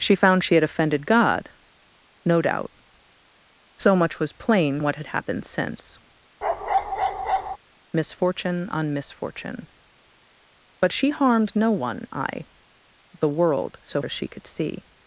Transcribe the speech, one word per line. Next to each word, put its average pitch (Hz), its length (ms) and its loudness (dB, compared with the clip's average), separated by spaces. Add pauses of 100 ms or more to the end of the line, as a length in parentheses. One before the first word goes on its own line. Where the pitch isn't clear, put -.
She - 140 6
found 185 280 6
she - 120 4
had 160 80 6
offended 151 420 0
God 175 440 2 (720)
no 170 180 2
doubt, - 280 -2 (1080)
So 196 160 6
much 170 240 2
was 151 120 -2
plain 151 500 2
what 147 140 0
had 151 120 -10
happened - 380 -4
since, - 540 -6 (1900)
Misfortune 175 800 -2
on 156 240 -2
misfortune; - 760 -10 (1120)
but 180 100 2
she 277 200 0
harmed 233 440 2
No 220 160 2
one 123 400 -4
i' - 340 -6 (760)
the 151 80 2
world, 156 520 0
so - 220 -4
as - 80 -8
she - 160 -6
could - 180 -14
see. - 400 -6 (220)